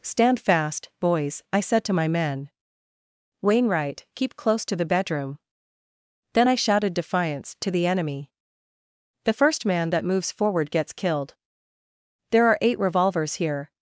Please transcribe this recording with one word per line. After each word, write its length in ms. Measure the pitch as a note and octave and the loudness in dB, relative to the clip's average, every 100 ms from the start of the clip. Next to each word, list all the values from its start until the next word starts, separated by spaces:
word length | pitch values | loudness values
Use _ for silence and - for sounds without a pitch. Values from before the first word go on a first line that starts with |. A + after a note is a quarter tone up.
"Stand 360 | - - A#3 B3+ | -4 2 2 2
fast, 500 | - E3 D3+ - - _ | 2 2 0 -6 -12 _
boys," 440 | F3 E3+ C#3+ - _ | 0 0 -2 -8 _
I 60 | G3 | -4
said 220 | - A3 | 0 0
to 80 | A3 | 2
my 140 | F3+ D#3+ | 0 2
men. 420 | E3+ D#3 C3+ C#3+ _ _ _ _ _ _ _ _ _ | 0 -2 -4 -10 _ _ _ _ _ _ _ _ _
"Wainwright, 640 | G3 A3+ A#3+ E3+ C#3+ - _ | 0 2 2 0 -2 -6 _
keep 200 | - C4 | -6 -6
close 300 | - A3+ A3 | -2 -2 -2
to 100 | - | -2
the 100 | E3+ | -4
bedroom." 520 | E3 F3+ F#3+ D3+ C3+ D3 _ _ _ _ _ _ _ _ _ | 0 0 0 -4 -4 -10 _ _ _ _ _ _ _ _ _
Then 160 | A3+ B3 | 2 4
I 80 | |
shouted 380 | B3+ - G#3 G3+ | 2 2 2 0
defiance 640 | F3 - F#3 E3+ C#3 - - | -4 -2 -2 -2 -4 -10 -8
to 100 | G3+ | -4
the 160 | F3 F3 | 0 0
enemy. 440 | F#3 D#3 C#3 C#3+ _ _ _ _ _ _ _ _ _ | 0 -2 -6 -12 _ _ _ _ _ _ _ _ _
"The 80 | - | -4
first 340 | A3 D4 D#4 G#3 | 2 2 2 -2
man 240 | F3 E3 | -2 0
that 160 | E3+ F3+ | -2 0
moves 260 | F#3+ - | -2 -4
forward 400 | - G#3 F3 D3 | -4 -2 0 0
gets 220 | D#3+ D3+ | -2 -4
killed! 420 | - F#3 D3+ C#3 _ _ _ _ _ _ _ _ _ _ | -4 -2 -2 -4 _ _ _ _ _ _ _ _ _ _
There 140 | A3+ A#3 | 4 4
are 120 | - | 4
eight 160 | A#3 - | 2 2
revolvers 580 | F#3+ F3 F#3+ F3 D#3 - | 0 2 2 0 -4 -2
here." 360 | D#3+ C#3+ C#3+ _ _ | -2 -2 -8 _ _